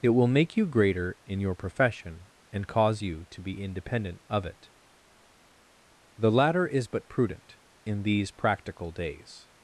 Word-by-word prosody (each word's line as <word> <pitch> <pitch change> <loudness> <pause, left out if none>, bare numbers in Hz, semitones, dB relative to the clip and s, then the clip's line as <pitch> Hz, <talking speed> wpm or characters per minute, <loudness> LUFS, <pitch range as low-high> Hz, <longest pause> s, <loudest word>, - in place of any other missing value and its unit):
It 125 - +5
will 120 +1 +7
make 150 - +4
you 220 - +5
greater 95 - +2
in 95 -1 -4
your 100 -1 -1
profession 95 -3 -1 0.2
and 100 -1 -5
cause 110 0 +3
you 85 -3 -6
to 95 - -16
be 95 +1 -8
independent 95 0 -5
of 105 -4 -1
it. 80 - -14 1.5
The 110 0 +4
latter 160 +9 +5
is 135 -7 -1
but - - -6
prudent - - -2 0.3
in 105 -2 -4
these 105 -2 +1
practical 85 -2 -2
days. - - -10
100 Hz, 155 wpm, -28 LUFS, 95-120 Hz, 1.5 s, will